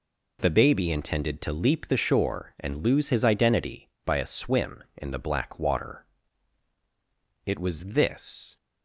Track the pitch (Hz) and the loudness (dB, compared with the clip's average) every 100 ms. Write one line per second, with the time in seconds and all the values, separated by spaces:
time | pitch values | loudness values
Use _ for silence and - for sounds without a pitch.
0 | _ _ _ _ 90 78 139 107 87 76 | _ _ _ _ 2 4 4 4 0 -2
1 | - 76 73 73 - 76 113 160 - 131 | -2 -2 -2 -4 -4 0 0 0 -2 -2
2 | - 127 71 50 - - 71 71 98 139 | 2 2 2 -4 -12 -8 -6 -2 2 2
3 | 143 117 117 110 120 104 - 120 _ _ | 2 2 2 4 4 4 0 -10 _ _
4 | - 73 67 - - 127 67 - - - | -2 0 0 -2 0 0 0 -10 -20 -10
5 | 71 65 76 71 - - 73 65 60 - | -6 -6 -2 -4 -4 -4 -2 -2 -4 -14
6 | _ _ _ _ _ _ _ _ _ _ | _ _ _ _ _ _ _ _ _ _
7 | _ _ _ _ - 98 90 78 92 123 | _ _ _ _ -6 -2 -2 -2 -2 0
8 | - - - - - - _ _ | 0 0 -2 -2 -4 -10 _ _